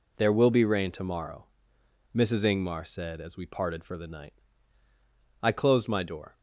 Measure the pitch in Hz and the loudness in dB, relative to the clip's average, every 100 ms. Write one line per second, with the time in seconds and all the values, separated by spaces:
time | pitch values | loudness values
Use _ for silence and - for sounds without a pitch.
0 | _ - 107 107 120 120 110 104 95 - | _ 0 2 6 6 6 4 2 -2 -4
1 | 92 87 80 69 _ _ _ _ _ _ | -6 -6 -8 -14 _ _ _ _ _ _
2 | _ 117 113 113 104 98 90 80 80 - | _ 0 2 2 2 2 -2 -6 -8 -10
3 | 85 82 80 - 87 - 90 82 - 87 | -10 -10 -12 -12 -12 -4 -4 -4 -10 -12
4 | 82 80 73 _ _ _ _ _ _ _ | -10 -14 -16 _ _ _ _ _ _ _
5 | _ _ _ _ 113 - 139 131 113 101 | _ _ _ _ -2 2 2 2 2 -4
6 | 87 78 76 _ | -4 -10 -14 _